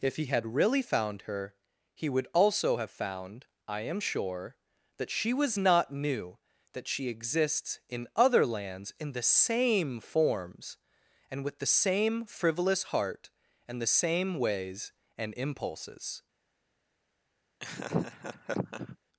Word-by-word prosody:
If 135 0 0
he 155 - -2
had 120 -4 -1
really 260 - +4
found 105 - -2
her 100 -1 -6 0.4
he 155 - -4
would 130 -1 -1
also 205 +4 +4
have 115 -2 -4
found, 95 +6 -8 0.2
I 105 0 -4
am 165 - -4
sure, 95 - -3 0.4
that - - -5
she 230 +3 +1
was 260 -6 +1
not 175 -6 +5
new, 140 -10 -4 0.3
that - - -10
she 135 -2 -2
exists 125 +7 -1
in 120 -1 -6
other 245 +3 +7
lands 100 -3 -6
in 150 -2 -6
the 125 -2 -5
same 215 - +5
forms, 95 - -1 0.5
and 135 +1 -6
with 145 - -5
the 140 - -6
same 220 +7 +4
frivolous 180 0 +1
heart - - -3 0.4
and 120 0 -7
the 115 - 0
same 175 - +3
ways 100 -4 -3 0.3
and 110 -1 -5
impulses. 135 +3 -6
140 Hz, 130 wpm, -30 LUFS, -, 0.5 s, other